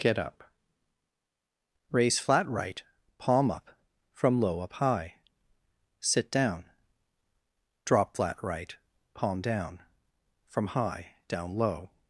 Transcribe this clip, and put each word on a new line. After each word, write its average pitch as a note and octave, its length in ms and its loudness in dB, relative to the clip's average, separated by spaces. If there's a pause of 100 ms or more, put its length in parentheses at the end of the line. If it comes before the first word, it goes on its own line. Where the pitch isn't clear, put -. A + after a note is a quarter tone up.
Get A2 160 2
up D#2+ 280 -8 (1500)
(Raise A#2+ 260 4
flat D3+ 320 2
right, F#2+ 320 -6 (380)
palm C3 320 4
up, - 220 -6 (420)
from B2 260 2
low F2+ 220 0
up F2+ 100 -10
high). A2 440 -2 (840)
Sit - 320 0
down G#2 320 0 (1200)
(Drop G#2 320 2
flat F2 260 -2
right, E2+ 360 -8 (380)
palm F#2+ 260 -4
down, F#2 400 -4 (680)
from G#2+ 200 -2 (120)
high, F2+ 340 -4 (160)
down F2 260 -6
low). F#2 360 -2 (180)